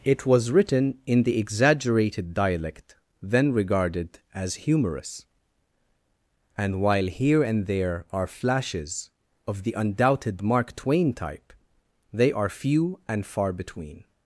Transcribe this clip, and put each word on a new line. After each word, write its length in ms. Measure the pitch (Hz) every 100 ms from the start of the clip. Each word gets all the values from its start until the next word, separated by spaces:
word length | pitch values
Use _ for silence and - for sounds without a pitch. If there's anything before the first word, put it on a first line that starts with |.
It 220 | - 131
was 240 | 131 127 117
written 480 | 160 202 131 135 -
in 180 | - 120
the 140 | 120 113
exaggerated 960 | 104 107 135 151 127 113 107 - 85
dialect 640 | 85 98 87 80 - _ _ _ _
then 280 | 98 120 143
regarded 680 | 120 95 98 90 87 82 - _
as 320 | 98 92 -
humorous, 600 | - 160 104 69 - - - _ _ _ _ _ _ _ _ _ _ _ _ -
and 240 | 101 95
while 240 | 101 101
here 380 | 95 - 139 156
and 240 | 123 110 98
there 380 | 98 92 87 -
are 140 | 95
flashes 840 | 92 - 123 131 127 90 76 - - _ _ _ -
of 140 | 101
the 120 | 95
undoubted 680 | 104 107 98 127 135 117 92
Mark 340 | 104 123 120
Twain 380 | - 131 160 160
type, 400 | 120 76 73 _ - _ _ _ _ _
they 200 | 104 131
are 180 | 127 101
few 500 | - 135 151 170 185 -
and 200 | 107 98
far 260 | - 98
between. 520 | 90 92 - 76 76 - _